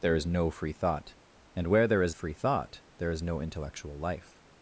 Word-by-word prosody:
There 85 -1 +4
is 80 - +1
no 85 -1 +2
free 80 -1 -5
thought, - - -1 0.4
and 90 -2 -2
where 110 +5 +7
there 110 -4 +5
is 85 -2 +2
free - - -6
thought - - -1 0.2
there 85 -1 -1
is 80 -1 -3
no 85 -1 -2
intellectual 75 -2 -8
life. 85 +3 -6
85 Hz, 210 wpm, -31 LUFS, 80-90 Hz, 0.4 s, where